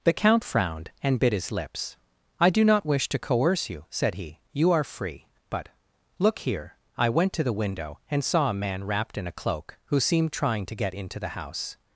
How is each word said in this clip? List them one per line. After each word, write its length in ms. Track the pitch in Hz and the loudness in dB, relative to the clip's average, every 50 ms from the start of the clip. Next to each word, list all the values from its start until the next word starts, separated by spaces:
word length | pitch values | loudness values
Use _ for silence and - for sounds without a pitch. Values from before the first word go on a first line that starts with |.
| _ | _
"The 100 | 170 165 | 2 2
count 300 | - - 214 226 226 - | 4 4 4 4 4 2
frowned, 460 | - - 120 95 85 80 80 80 - _ _ - | 2 2 2 2 2 -2 -6 -10 -12 _ _ 0
and 160 | 139 135 113 | 0 2 4
bit 120 | 135 123 | 4 2
his 200 | 113 95 - - | 2 0 -2 -2
lips. 440 | 110 98 - - - - - - - _ _ _ _ _ _ _ _ _ | -4 -4 -4 -6 -8 -10 -10 -10 -12 _ _ _ _ _ _ _ _ _
'I 100 | 170 185 | 4 4
do 140 | 170 214 220 | 6 6 6
not 200 | 214 214 208 - | 6 4 4 2
wish 200 | 151 147 135 - - | 0 0 0 0 -2
to 100 | - - | -4 -6
coerce 500 | - - 135 120 131 170 190 180 - - | 0 0 2 2 4 2 2 0 -4 -6
you,' 160 | 92 73 73 _ | -8 -10 -10 _
said 240 | - - - 110 90 | -4 -2 -2 0 0
he; 240 | 98 90 76 78 _ _ _ | -2 -10 -10 -12 _ _ _
'you 200 | _ 139 156 180 | _ 2 2 4
are 120 | 175 156 143 | 4 2 0
free; 440 | - - - 104 87 71 - _ _ _ _ _ _ | -2 -6 -6 -6 -6 -6 -10 _ _ _ _ _ _
but 180 | - 90 - - _ _ _ _ _ _ _ _ _ | -6 -6 -6 -8 _ _ _ _ _ _ _ _ _
look 220 | - 180 214 220 - | 2 2 2 2 0
here.' 360 | - 131 104 78 76 - - _ _ _ _ | -4 -2 -2 -2 -6 -10 -18 _ _ _ _
I 120 | - 123 120 | 0 0 2
went 240 | 117 156 185 196 - | 4 2 2 2 0
to 100 | - 143 | 0 0
the 100 | 127 107 | 0 0
window, 460 | 101 107 98 95 92 80 76 73 - _ _ | 0 -2 -2 -2 -4 -6 -8 -10 -14 _ _
and 140 | 147 143 139 | -2 -2 0
saw 260 | - - 165 147 123 | 0 0 2 2 2
a 40 | 101 | 0
man 300 | 101 101 98 95 95 98 | -2 -2 -2 -4 -4 -2
wrapped 340 | 98 104 104 113 _ - | -2 -2 -2 -2 _ -6
in 100 | 107 92 | -6 -6
a 40 | 87 | -6
cloak, 460 | - - - - 87 78 - - - _ _ | -8 -4 -2 -2 -2 -2 -6 -14 -20 _ _
who 140 | _ 147 139 | _ 0 0
seemed 320 | - - 170 165 160 156 | 2 2 2 2 0 0
trying 340 | - - 156 127 113 107 98 | -2 -2 0 0 0 -2 -4
to 100 | - 110 | -6 -4
get 200 | 104 113 95 85 | -4 -4 -4 -2
into 240 | 98 95 92 - 107 | -6 -8 -8 -6 -6
the 100 | 98 90 | -6 -6
house." 480 | - 95 78 71 - - - - - _ _ _ _ | -6 -6 -8 -8 -8 -8 -10 -10 -12 _ _ _ _